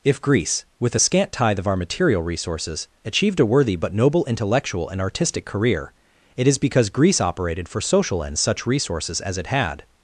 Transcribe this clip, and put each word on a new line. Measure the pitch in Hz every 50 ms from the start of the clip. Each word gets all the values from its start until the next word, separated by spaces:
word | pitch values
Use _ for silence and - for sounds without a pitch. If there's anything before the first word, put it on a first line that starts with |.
| _
If | 135 135 -
Greece, | - 139 143 101 73 - - - - _ _ _
with | 123 120 -
a |
scant | 117 - - - 185 196 -
tithe | - - 127 110 104 92
of | 90
our | 101 98
material | 92 90 - - - 185 165 110 87
resources, | 80 85 85 - - 90 82 76 - 85 80 - - _ _ _ _
achieved | 110 - - 190 214 190
a | 165 135
worthy | 101 117 143 139 117 92
but | 85 107 90
noble | 85 107 123 143 147 175 156
intellectual | - 120 - 113 98 113 139 - - - 90 80
and | - 92 98
artistic | 95 95 - - 170 - - - -
career, | - - 98 110 123 101 76 69 - _ _ _ _ _ _ _ _ _
it | - 127
is | 135 139
because | - - 123 - 131 117
Greece | 101 - 127 147 190 190 -
operated | 101 90 - - 90 85 82 87 87
for | - - 113
social | - - - 196 185 - 101 85 76
ends | 73 73 -
such | - 113 107 - -
resources | 117 123 107 - - 87 80 - - 85 -
as | - 98 90
it | 92 85
had. | - 139 139 123 82 71 71 - _ _ _